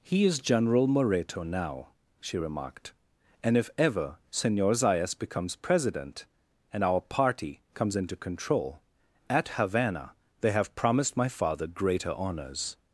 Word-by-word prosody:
"He 190 +2 +3
is 175 -7 +4
General 120 0 +4
Moreto 100 -10 +1
now," 85 -1 -5 0.3
she - - -5
remarked; 75 -4 -7 0.5
"and 115 +1 +5
if 115 - +1
ever - - +1
Senor 100 -3 +2
Zayas 120 +2 +3
becomes 90 +2 -5
President 115 - -1 0.5
and - - -3
our 90 0 +3
party 125 - 0
comes 105 -3 -1
into 95 -1 -3
control 80 -6 -3 0.5
at - - +1
Havana, 100 - 0 0.3
they 115 -2 +3
have 105 -2 0
promised 125 +3 +2
my 125 +1 +3
father 80 -11 -2
greater 90 +2 -1
honors." 80 -8 -5
100 Hz, 135 wpm, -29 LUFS, 85-120 Hz, 0.5 s, and